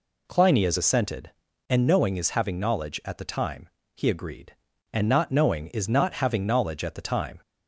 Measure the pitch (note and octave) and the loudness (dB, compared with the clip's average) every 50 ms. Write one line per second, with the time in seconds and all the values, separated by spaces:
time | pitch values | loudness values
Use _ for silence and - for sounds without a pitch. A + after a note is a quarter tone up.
0 | _ _ _ _ _ _ - - F#3 F#3+ D3+ A2 F#2+ F2 D#2 F2 E2+ - - B2 | _ _ _ _ _ _ 2 4 6 6 6 6 4 2 0 0 0 0 2 0
1 | G#2+ - D2 B1+ - - _ _ _ _ _ _ _ _ B2+ B2 B2 C3 F3 F#3+ | 0 -2 -6 -10 -10 -14 _ _ _ _ _ _ _ _ 2 2 4 4 4 4
2 | B2+ F#2+ G2 F2+ E2+ - - A#2+ A2 G2+ F2+ F2+ G2+ A2+ A#2 E2 D2+ D2+ D2+ - | 4 2 0 -2 -4 -2 -2 -2 -2 -2 -2 -2 -2 -2 -2 -2 -4 -6 -8 -10
3 | - G2 F#2 - - - - C#3+ A#2+ E2 C#2+ - F2+ _ _ _ _ _ _ - | -8 -10 -10 -8 -10 -8 -4 -4 -4 -4 -4 -8 -14 _ _ _ _ _ _ -2
4 | - B2 F#2 E2+ F2+ D#2+ C#2+ - - - - _ _ _ _ _ _ _ - A2 | 0 0 0 0 -6 -10 -10 -12 -16 -20 -20 _ _ _ _ _ _ _ -2 0
5 | G#2+ G#2+ B2+ D3+ E3 - B2+ C#3+ D#3 A#2+ E2+ D2+ D2+ E2+ - A2+ F#2+ F#2+ A#2 C3+ | 2 4 2 2 2 2 0 2 2 2 2 -2 -4 -6 -6 -6 -4 0 0 0
6 | F3 F3+ - - C#3+ B2+ A2+ G2+ F#2+ G2+ A#2 B2+ G#2+ E2+ D#2 D2+ - E2 - - | 0 0 -2 -2 -2 -2 0 -2 0 0 0 0 0 -2 -4 -6 -8 -8 -8 -10
7 | - - B2+ G#2+ D#2+ C2 - - _ _ _ _ _ | -6 -4 -4 -4 -4 -6 -10 -18 _ _ _ _ _